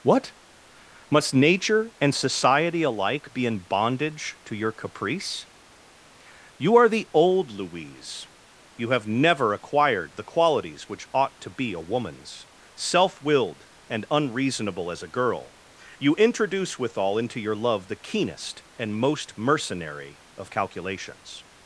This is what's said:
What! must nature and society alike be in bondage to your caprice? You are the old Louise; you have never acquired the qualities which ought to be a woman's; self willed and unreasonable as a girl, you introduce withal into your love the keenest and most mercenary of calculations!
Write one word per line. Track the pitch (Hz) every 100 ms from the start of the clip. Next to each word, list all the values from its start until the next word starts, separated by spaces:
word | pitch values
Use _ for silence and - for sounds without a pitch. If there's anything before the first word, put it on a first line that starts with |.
What! | 123 247 - - - - - - - - -
must | 147 -
nature | 131 147 190 - 214 226 -
and | 143
society | - 135 - 131 139 170 170
alike | 151 107 98 143 -
be | 131
in | 120 107
bondage | 90 98 113 127 156 151 - -
to | -
your | 107 110
caprice? | - - - 98 175 - - - - - - - - - - - - - -
You | 156
are | 233 233
the | 220 -
old | 160 175 185 151
Louise; | 101 92 85 73 67 - - - - - - - -
you | 117
have | 127
never | 107 113 160 165 113
acquired | 101 - 143 147 104 78
the | -
qualities | - 170 165 131 160 151 -
which | - -
ought | 131 135 -
to | -
be | 90 123
a | 87
woman's; | 82 123 95 67 - - - - -
self | - - 175 185 -
willed | 143 143 98 - - - -
and | 113 101
unreasonable | 151 143 117 135 123 104 92 87
as | 85
a | 85
girl, | 123 123 85 62 - - - - -
you | 143
introduce | 160 220 226 208 196 180 -
withal | 123 - 98 104
into | 117 123
your | 104
love | 104 120 107 92
the |
keenest | 107 - 220 123 71 - - - -
and | 110 107
most | 135 147 - -
mercenary | 120 151 - 90 80 73 69 73 -
of | - 95
calculations! | 110 98 92 90 95 - - - - - -